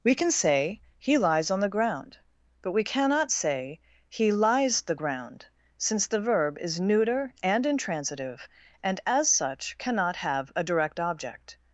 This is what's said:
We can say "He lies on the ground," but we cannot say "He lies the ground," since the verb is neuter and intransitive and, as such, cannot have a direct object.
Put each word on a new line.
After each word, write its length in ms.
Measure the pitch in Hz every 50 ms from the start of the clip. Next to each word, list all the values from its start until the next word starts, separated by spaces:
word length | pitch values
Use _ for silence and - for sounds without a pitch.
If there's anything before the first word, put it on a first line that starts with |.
| _
We 120 | 233 262
can 160 | - 339 349
say 500 | 294 - - 160 143 139 143 165 214 - - - _
"He 220 | _ - 254 294 277
lies 320 | 202 165 160 160 160 180
on 80 | 190 190
the 100 | 202 202
ground," 480 | 196 208 226 233 170 135 - - - - _ _ _ _ _ _ _ _ -
but 80 | 190
we 120 | 175 214 214
cannot 480 | - - 262 277 277 285 302 311 262
say 480 | - - - 156 139 131 127 135 156 - _ _ _ _ _ _
"He 220 | - - 220 214
lies 500 | 208 208 214 220 240 269 277 262 233 -
the 140 | - - 165
ground," 540 | 147 151 147 135 127 123 117 - - - - _ _ _ _ _
since 300 | _ - - 214 214 -
the 140 | - - 214
verb 360 | 208 240 226 180 151 147 147
is 220 | - - 170 160 170
neuter 540 | 180 202 208 214 220 226 247 269 277 262 _ - -
and 220 | 185 196 233 254
intransitive 840 | 294 285 262 - - 170 151 143 - 147 135 135 131 123 - - - _ - - - _ _
and, 200 | - 190 190 - -
as 240 | 208 240 277 302 -
such, 480 | - - 156 135 131 - - - -
cannot 380 | - - 247 240 208 180 175 180
have 380 | - 180 160 139 135 135 - _
a 80 | 180 170
direct 380 | 165 175 165 156 151 - 170
object. 560 | 170 175 170 151 139 120 - - _ - - _ _ _